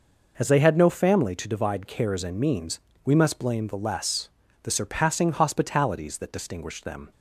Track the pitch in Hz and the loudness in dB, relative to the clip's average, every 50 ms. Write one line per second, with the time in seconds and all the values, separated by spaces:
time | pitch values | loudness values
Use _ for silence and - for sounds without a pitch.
0 | _ _ _ _ _ _ _ - 127 - 143 143 147 160 156 165 175 175 - - | _ _ _ _ _ _ _ -4 2 4 6 6 6 6 6 6 4 4 4 2
1 | - 175 202 202 135 92 90 - - 104 110 101 113 104 101 98 95 - - - | 2 2 4 4 2 0 -2 -6 -6 -6 -4 -2 -2 -2 -2 -4 -8 -10 -4 -4
2 | 120 104 98 92 92 87 90 98 131 160 135 87 80 82 - - _ _ _ _ | -2 -2 -2 -4 -4 -6 -4 -2 -2 -2 -2 -4 -6 -10 -12 -12 _ _ _ _
3 | _ 131 143 160 160 147 - _ 117 123 117 113 107 104 - 101 104 110 95 78 | _ 4 4 6 4 4 0 _ -4 -2 -2 -2 -4 -4 -6 -4 -4 -4 -4 -4
4 | - - - - - - _ _ _ _ _ _ - 113 - - 104 - - - | -4 -4 -6 -6 -8 -12 _ _ _ _ _ _ -8 -6 -4 -4 -4 -4 -2 0
5 | 156 160 - - 175 170 147 - 160 147 - - 147 - - 147 143 120 87 78 | 0 0 2 0 -2 -2 2 2 2 2 2 -2 -2 0 0 0 0 0 -2 -6
6 | 78 76 - - - - - 95 - - 95 85 78 80 - - _ 82 76 69 | -8 -10 -10 -10 -12 -10 -10 -12 -10 -8 -10 -10 -10 -10 -12 -10 _ -12 -12 -12
7 | 71 - _ _ | -16 -18 _ _